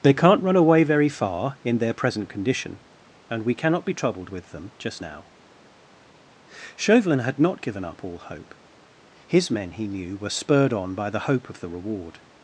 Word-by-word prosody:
They 140 -1 +8
can't 170 +8 +6
run 190 0 +2
away 165 -2 +7
very 150 -1 +3
far, 140 -1 -4
in 120 -1 0
their 115 0 -1
present 110 -6 -3
condition, 105 +6 -4 0.5
and 115 -1 -5
we 120 +2 +1
cannot 160 +7 0
be 190 - -2
troubled 95 - -5
with 90 -3 -13
them - - -15
just - - -8
now." - - -14 1.5
Chauvelin 205 - +4
had 130 +3 -4
not 170 +5 +2
given 100 -8 -7
up 85 - -13
all 85 -2 -11
hope. - - -16 0.7
His 175 +1 +3
men, 100 -6 -4
he 110 +1 -7
knew, 95 -1 -8
were 105 +1 -8
spurred 140 -1 +2
on 95 -4 -4
by 105 0 -5
the 110 - -4
hope 130 -2 0
of - - -16
the 90 - -10
reward. 90 -1 -10
120 Hz, 190 wpm, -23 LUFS, 100-150 Hz, 1.5 s, They